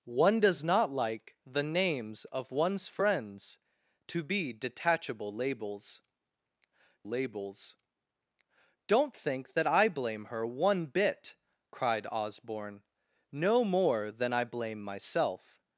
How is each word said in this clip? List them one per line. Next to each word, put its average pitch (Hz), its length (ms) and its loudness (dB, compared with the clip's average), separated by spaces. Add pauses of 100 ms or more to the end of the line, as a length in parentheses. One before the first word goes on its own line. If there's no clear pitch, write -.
"One 160 360 4
does 190 240 4
not 180 260 4
like 117 560 -4
the 135 180 -2
names 151 640 -2
of 131 260 -6
one's 175 360 0
friends 131 720 -2 (480)
to 165 160 -4
be 160 280 -4
detachable 113 800 -2
labels 107 720 -6 (1040)
labels." 104 720 -6 (1120)
"Don't 254 280 4
think 135 380 -4
that 160 140 2
I 180 200 6
blame 117 380 -2
her 113 200 -4
one 165 420 2
bit!" - 480 0 (360)
cried 113 400 0
Osborne 107 720 -6 (480)
"no 202 320 2
more 165 480 2
than 123 220 0
I 120 120 2
blame 113 360 -6
myself. 101 800 -4 (160)